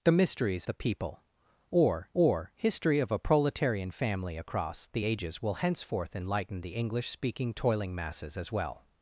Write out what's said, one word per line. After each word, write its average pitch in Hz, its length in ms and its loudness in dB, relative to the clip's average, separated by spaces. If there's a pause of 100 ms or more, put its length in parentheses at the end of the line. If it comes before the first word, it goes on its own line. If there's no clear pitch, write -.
The 165 80 6
Mysteries 131 540 2
the 110 80 -4
People; - 480 -4 (480)
or 117 420 4
or, 123 400 2
History 160 460 2
of 120 100 0
a 107 80 2
Proletarian 135 720 2
Family 92 480 -2
Across 82 540 -4
the 107 140 -2
Ages 101 380 -2
will 104 120 -2
henceforth 117 600 -2
enlighten 95 460 -4
the 87 140 -8
English 117 340 -2
speaking 120 460 -4
toiling 104 400 0
masses 82 420 -6
as 90 160 -6
well. 87 320 -4 (180)